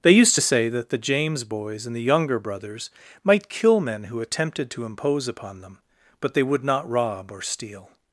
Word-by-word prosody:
They 170 Hz, -, +10 dB
used 235 Hz, +4 st, +9 dB
to -, -, +5 dB
say 115 Hz, -1 st, +3 dB
that 120 Hz, 0 st, -5 dB
the -, -, -1 dB
James 140 Hz, +2 st, -1 dB
Boys 105 Hz, +1 st, -8 dB
and 120 Hz, -1 st, -8 dB
the 115 Hz, -, -6 dB
Younger 140 Hz, -2 st, +2 dB
Brothers 105 Hz, +2 st, -10 dB, 0.3 s
might 200 Hz, 0 st, +4 dB
kill 225 Hz, -1 st, +4 dB
men 110 Hz, -, -5 dB
who 115 Hz, +2 st, -8 dB
attempted 145 Hz, +2 st, -3 dB
to 120 Hz, -, -8 dB
impose 140 Hz, +5 st, -2 dB
upon 100 Hz, -5 st, -10 dB
them, 95 Hz, 0 st, -21 dB, 0.4 s
but -, -, -4 dB
they 140 Hz, -, +4 dB
would 140 Hz, +1 st, 0 dB
not 135 Hz, 0 st, -1 dB
rob 110 Hz, -5 st, -3 dB
or 95 Hz, -, -15 dB
steal. 105 Hz, -3 st, -7 dB
120 Hz, 205 wpm, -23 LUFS, 110-145 Hz, 0.4 s, They